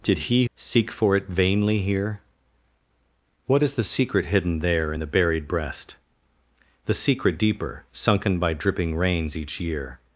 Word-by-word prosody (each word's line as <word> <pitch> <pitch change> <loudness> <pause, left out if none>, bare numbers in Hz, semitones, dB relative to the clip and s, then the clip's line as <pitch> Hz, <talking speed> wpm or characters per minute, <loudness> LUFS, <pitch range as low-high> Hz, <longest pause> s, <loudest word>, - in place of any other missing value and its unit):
Did - - +2
he 125 +1 +2
seek 115 -2 +1
for 100 -3 +2
it 100 0 -3
vainly 100 +4 +2
here? 100 +1 -2 1.3
What 140 +2 +3
is 145 -1 +1
the 115 - 0
secret 100 -5 +1
hidden 90 -3 0
there 80 -2 0
in 80 - -5
the 80 - -5
buried 80 -2 +1
breast, - - -5 0.9
The - - +1
secret - - +2
deeper 110 -1 -2
sunken 100 -3 +1
by 85 -2 +1
dripping 85 0 -2
rains 85 -3 0
each 75 +1 -6
year. 75 -8 -6
95 Hz, 155 wpm, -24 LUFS, 80-105 Hz, 1.3 s, What